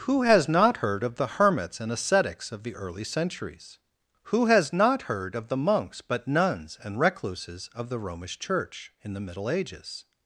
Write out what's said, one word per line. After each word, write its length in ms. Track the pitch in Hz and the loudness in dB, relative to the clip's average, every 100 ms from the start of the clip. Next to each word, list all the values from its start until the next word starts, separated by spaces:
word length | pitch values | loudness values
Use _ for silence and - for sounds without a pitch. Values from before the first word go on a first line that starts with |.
Who 180 | - 269 | 0 2
has 260 | 240 214 147 | 6 6 6
not 280 | 160 220 - | 4 4 4
heard 260 | 110 101 | 0 0
of 140 | 120 120 | -2 -2
the 100 | 131 | -4
hermits 520 | - 202 151 85 - | 4 4 4 -4 -6
and 120 | 113 | -6
ascetics 600 | 117 - 196 - - - | -4 2 4 2 -6 -12
of 120 | 107 | -10
the 100 | 117 | -10
early 300 | - 95 87 | -8 -10 -8
centuries? 760 | 107 156 175 - 92 87 - - _ _ _ _ | -4 -2 -2 -4 -10 -12 -20 -20 _ _ _ _
Who 240 | - 220 226 | -2 2 6
has 260 | 226 147 | 4 4
not 300 | 175 220 269 | 2 2 2
heard 320 | - 104 92 | -2 -4 -2
of 120 | 113 113 | -6 -2
the 80 | |
monks 460 | 131 156 208 90 - | 0 2 0 -2 -12
but 260 | - 120 - | -6 -4 0
nuns 520 | 147 185 101 78 - | 2 2 -2 -10 -12
and 160 | 107 104 | -8 0
recluses 720 | 170 185 104 92 - 87 - | 0 0 -8 -8 -10 -12 -12
of 140 | 113 120 | -10 -8
the 100 | 123 | -6
Romish 400 | 98 85 90 - | -6 -8 -10 -12
Church 540 | - 185 104 - - _ | -4 -4 -4 -12 -18 _
in 100 | 104 | -10
the 60 | 98 | -8
middle 280 | 98 90 107 | -8 -6 -2
ages 580 | 175 180 - - - _ _ | -2 -4 -10 -14 -14 _ _